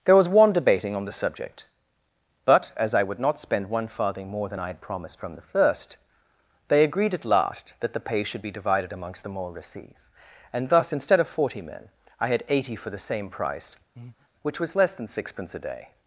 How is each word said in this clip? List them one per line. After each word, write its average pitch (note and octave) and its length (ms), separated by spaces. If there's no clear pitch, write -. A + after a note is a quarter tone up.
There F#3+ 100
was F#3+ 120
one G#3 240
debating G#2 440
on G2+ 100
the G2 60
subject; - 560
but, D#3+ 300
as A2 200
I G2+ 80
would G2 160
not C#3 200
spend G2 300
one A2+ 180
farthing G2 420
more G2+ 200
than G2 100
I F2+ 100
had F2+ 120
promised F2+ 400
from E2+ 160
the D2+ 60
first, - 560
they D3 140
agreed F#3 300
at - 120
last F#2+ 540
that A2+ 120
the A2+ 80
pay G#2 240
should G#2 180
be G#2 120
divided F#2+ 400
amongst F#2 320
them G2 120
all; F#2 160
receive E2+ 420
and B2+ 180
thus, E3 220
instead E3 280
of D#3+ 80
forty B2+ 340
men, D2+ 280
I A#2 80
had A#2+ 200
eighty C3 280
for - 140
the G2 80
same G#2 300
price, D2 480
which D3 180
was E3 160
less F#3+ 160
than A2+ 160
sixpence - 460
a F2 60
day. B1+ 300